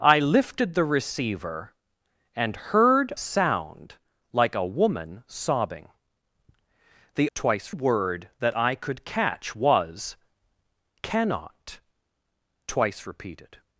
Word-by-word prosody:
I 150 +1 +10
lifted 190 - +2
the 175 0 +3
receiver 110 - -3 0.6
and 115 -2 -1
heard 255 +6 +5
sound - - -1 0.4
like 120 -2 +3
a 90 - -1
woman 110 - -1
sobbing. - - -3 1.3
The 145 +1 +2
twice 100 -2 -1
word 95 -9 -1
that 120 -2 0
I 120 +3 +2
could 135 -2 -7
catch 225 0 -2
was" - - +1 0.8
Cannot" 225 0 -3 0.9
twice - - -1
repeated. - - -15
135 Hz, 95 wpm, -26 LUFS, -, 1.3 s, I